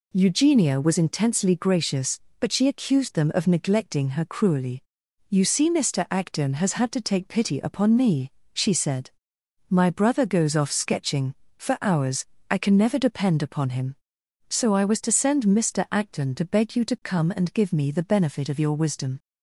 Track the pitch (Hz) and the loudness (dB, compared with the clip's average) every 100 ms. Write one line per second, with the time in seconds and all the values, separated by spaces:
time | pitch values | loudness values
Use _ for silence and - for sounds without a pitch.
0 | _ 185 190 170 285 269 156 135 151 160 | _ 2 2 4 4 4 4 2 0 2
1 | 160 - 226 208 190 175 190 180 - 135 | 0 0 -2 0 0 0 2 0 0 -4
2 | 135 - - _ 240 - 262 - - 277 | -4 -8 -12 _ -4 0 0 0 0 0
3 | 262 - 151 185 175 175 - 214 - 147 | 0 0 0 2 2 0 2 -2 0 -4
4 | 139 135 160 - 208 143 127 127 _ _ | -2 -4 -6 0 0 0 -4 -10 _ _
5 | _ _ _ 190 185 - 311 339 254 - | _ _ _ 2 2 2 2 2 0 -2
6 | 175 185 185 - 139 139 190 - 233 262 | -2 -4 -4 -4 -2 0 -2 0 -2 -4
7 | - 196 - 226 233 139 - - 208 233 | -2 -4 -2 -4 -2 -4 -6 0 2 4
8 | 254 143 131 _ _ - - 180 156 131 | 4 0 -2 _ _ -4 -2 0 -2 -4
9 | - _ _ _ _ _ _ 185 180 170 | -8 _ _ _ _ _ _ 2 2 2
10 | 208 262 233 180 151 151 143 - - 202 | 0 2 0 2 2 0 0 -4 -4 -4
11 | - 143 131 - - _ - 254 220 160 | -2 -4 -4 -8 -20 _ -6 -2 0 0
12 | 131 131 - - _ 196 - 196 226 285 | 0 -4 -10 -20 _ -2 4 4 4 2
13 | 254 - 190 151 147 - 135 127 131 - | -2 0 0 0 -2 -2 -4 -2 -6 -8
14 | _ _ _ _ _ - 233 196 196 220 | _ _ _ _ _ -2 0 2 0 -2
15 | - - 277 294 202 208 226 - 175 202 | 0 0 2 2 2 2 0 -4 -2 -4
16 | 214 - 135 127 170 208 226 240 226 247 | -4 -6 -6 -4 -2 0 0 -2 -4 -6
17 | - 180 165 190 180 - 202 151 139 147 | -4 -2 0 0 -2 0 0 0 0 -2
18 | 170 208 160 - 143 143 151 151 160 - | 0 0 0 -2 -6 -2 -2 0 -2 -2
19 | 135 131 _ _ | -8 -8 _ _